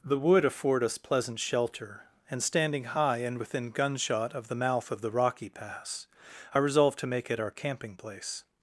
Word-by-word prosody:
The 140 -1 +1
wood 180 +7 +6
afford 135 -3 +2
us 115 0 0
pleasant 120 -3 -1
shelter, 120 +2 -2 0.3
and 130 -2 -5
standing 150 -3 +2
high 145 -1 +2
and 120 0 -4
within 120 +1 -5
gunshot 130 -3 0
of 115 - -8
the 125 - -5
mouth 125 -1 0
of - - -5
the 115 -1 -3
rocky 125 +1 +1
pass, - - -9 0.5
I 140 - +4
resolved 145 0 +5
to - - -4
make 125 -1 -3
it 115 - 0
our 110 -1 -3
camping 115 -7 -7
place. - - -9
125 Hz, 190 wpm, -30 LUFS, 120-140 Hz, 0.5 s, wood